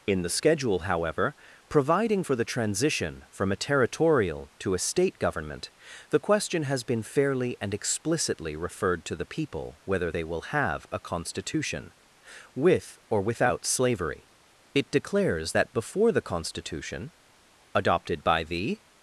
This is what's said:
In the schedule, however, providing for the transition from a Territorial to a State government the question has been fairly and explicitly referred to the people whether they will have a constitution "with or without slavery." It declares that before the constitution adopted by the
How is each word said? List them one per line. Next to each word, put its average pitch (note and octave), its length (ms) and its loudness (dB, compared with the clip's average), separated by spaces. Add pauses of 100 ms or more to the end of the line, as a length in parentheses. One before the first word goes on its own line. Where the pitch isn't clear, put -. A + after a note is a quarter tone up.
In F#2+ 160 2
the F2 60 -2
schedule, C3 500 2
however, F2 560 0 (340)
providing F3+ 540 2
for C3+ 160 0
the A2+ 80 0
transition G2+ 840 -2
from G2 200 -2
a G2 60 0
Territorial A#2+ 1000 2
to G2 140 0
a F2+ 60 2
State - 400 0
government D2+ 540 -4 (380)
the D3+ 100 4
question G3 420 2
has C3+ 220 -2
been A2+ 180 0
fairly C3 580 0
and G#2 140 -2
explicitly - 800 -2
referred E2+ 500 -2
to F#2 120 -6
the D#2+ 80 -6
people C#2+ 580 -8
whether F2 300 0
they E2+ 120 -2
will D#2+ 200 -4
have A2 500 -2
a - 80 -4
constitution - 920 -6 (600)
"with C3 440 2 (100)
or G#2 140 2
without A2+ 420 0
slavery." A2 640 -2 (460)
It C#3 160 2
declares C3+ 640 0
that - 220 2
before G3 380 2
the B2+ 140 2
constitution E2+ 840 -6 (640)
adopted F#2 480 2
by E2 220 4
the F#2 360 -4 (220)